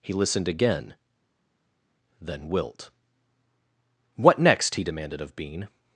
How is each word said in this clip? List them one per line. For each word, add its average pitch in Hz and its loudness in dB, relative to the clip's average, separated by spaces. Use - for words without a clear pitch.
He - -6
listened 95 0
again, 82 0
then 76 -12
wilt. 80 -4
"What 143 6
next?" - 4
he 92 -4
demanded 78 -6
of 73 -10
Bean. 80 -10